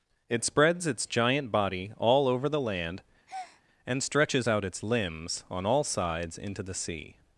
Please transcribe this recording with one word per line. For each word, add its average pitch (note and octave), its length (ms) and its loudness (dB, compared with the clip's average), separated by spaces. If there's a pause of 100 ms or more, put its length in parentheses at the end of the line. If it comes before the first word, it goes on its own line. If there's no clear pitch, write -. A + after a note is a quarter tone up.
(280)
It A#2 140 0
spreads E3+ 440 4
its B2+ 180 -2
giant B2 460 2
body F#2+ 460 0
all C3 300 4
over B2+ 200 2
the D3 140 0
land, F#2 420 -2 (840)
and B2+ 160 -2
stretches C#3+ 460 2
out G#2+ 160 2
its F#2 180 -6
limbs F2+ 680 -4
on F#2 160 -4
all C#3 180 2
sides E2+ 540 -4
into G2+ 240 -8
the F#2 120 -8
sea. - 440 -10 (200)